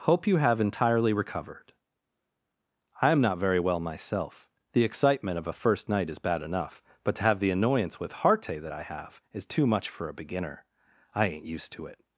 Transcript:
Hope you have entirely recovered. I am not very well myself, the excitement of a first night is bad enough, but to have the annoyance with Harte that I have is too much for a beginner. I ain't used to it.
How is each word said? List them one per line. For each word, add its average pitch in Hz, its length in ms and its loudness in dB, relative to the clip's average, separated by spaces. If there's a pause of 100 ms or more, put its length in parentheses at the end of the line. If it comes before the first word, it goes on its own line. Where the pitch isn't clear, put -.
Hope 175 200 4
you 196 120 4
have 120 220 4
entirely 113 540 2
recovered. 80 600 -6 (1300)
I 139 80 4
am 156 100 4
not 98 160 2
very 92 220 2
well 87 200 2
myself, 85 720 -6 (240)
the 120 100 4
excitement 110 540 2
of 80 80 -4
a 82 80 -4
first - 340 0
night 98 220 0
is 78 80 -8
bad 85 240 -2
enough, 82 400 -6 (220)
but 104 140 0
to - 40 -8
have 107 180 2
the 95 120 2
annoyance 104 480 0
with 87 120 -8
Harte 196 520 0
that 78 100 -8
I 73 120 -10
have 78 380 -12 (120)
is 101 120 -8
too 147 220 0
much 107 220 0
for - 180 -8
a 73 60 -8
beginner. 82 500 -8 (500)
I 104 140 2
ain't 78 180 -8
used 80 280 -10
to 80 140 -12
it. 67 120 -18 (180)